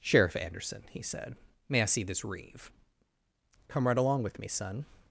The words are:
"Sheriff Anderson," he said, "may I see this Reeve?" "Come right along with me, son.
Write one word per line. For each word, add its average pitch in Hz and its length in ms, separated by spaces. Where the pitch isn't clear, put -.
"Sheriff 98 320
Anderson," - 540
he - 140
said, - 340
"may 123 140
I - 20
see 110 160
this 92 240
Reeve?" - 460
"Come 131 200
right 123 120
along 131 240
with - 160
me, 107 80
son. 107 400